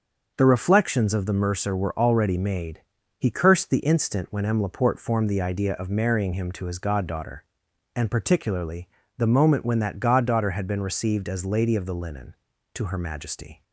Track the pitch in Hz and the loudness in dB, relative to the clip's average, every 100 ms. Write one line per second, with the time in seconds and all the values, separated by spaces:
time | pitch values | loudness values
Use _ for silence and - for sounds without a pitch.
0 | _ _ _ - 131 123 - 196 202 127 | _ _ _ 2 4 6 6 4 4 0
1 | 107 107 98 101 101 98 104 92 98 - | 2 0 0 2 2 0 -2 -2 -2 0
2 | 120 117 104 90 98 92 85 80 _ _ | 2 4 2 0 -2 -2 -6 -10 _ _
3 | _ _ 123 - 185 185 - 131 143 160 | _ _ -2 4 4 4 2 0 2 0
4 | - 95 - 104 104 110 98 - 123 - | 0 -4 -4 -4 0 0 -2 0 0 0
5 | - 113 110 98 90 92 101 87 92 101 | -2 0 0 0 -2 -2 -2 -2 -4 -2
6 | 117 113 98 92 90 - 90 87 101 104 | 0 0 0 -2 -4 -6 -8 -4 -2 -2
7 | 85 80 76 71 _ _ _ _ _ - | -2 -6 -8 -14 _ _ _ _ _ -4
8 | 113 117 - 180 - 90 82 87 87 _ | -2 -2 0 0 0 -2 -4 -8 -12 _
9 | _ - 113 123 156 139 120 117 104 98 | _ -2 2 4 4 4 0 0 -2 -2
10 | 120 127 120 113 104 92 95 101 95 - | 2 2 2 0 0 -2 -4 -4 -4 -2
11 | 113 107 92 92 95 107 117 110 92 87 | -2 -2 -2 -6 -2 0 0 0 -2 -6
12 | 87 71 60 - _ _ _ - 95 92 | -6 -10 -14 -20 _ _ _ -6 -4 -4
13 | 85 76 - - 50 - _ | -4 -8 -10 -12 -14 -20 _